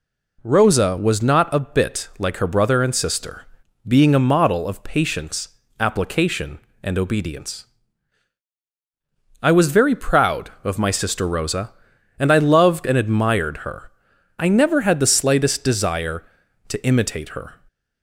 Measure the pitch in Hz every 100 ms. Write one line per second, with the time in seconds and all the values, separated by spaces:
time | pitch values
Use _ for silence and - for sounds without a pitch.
0 | _ _ _ _ 113 160 214 135 95 92
1 | 107 107 117 147 170 147 131 139 - -
2 | - - 95 - 92 101 107 127 127 127
3 | 82 - - - - - _ _ 107 123
4 | 151 139 127 147 127 87 85 98 - 151
5 | 160 - 78 - - _ _ _ 110 -
6 | 92 - 175 - 73 - _ _ 98 92
7 | 92 110 87 69 67 - - _ _ _
8 | _ _ _ _ _ _ _ _ _ _
9 | _ _ _ _ 135 170 160 175 285 254
10 | - 156 107 71 - - 101 95 98 -
11 | - - 90 85 78 92 107 _ _ _
12 | _ - 139 156 147 156 180 165 - 127
13 | 110 110 113 110 78 76 - - - _
14 | _ _ _ - 170 208 311 302 202 156
15 | 135 - 135 143 139 - 135 107 101 82
16 | 82 82 _ _ _ _ _ 139 127 127
17 | 107 82 76 - - - _ _ _ _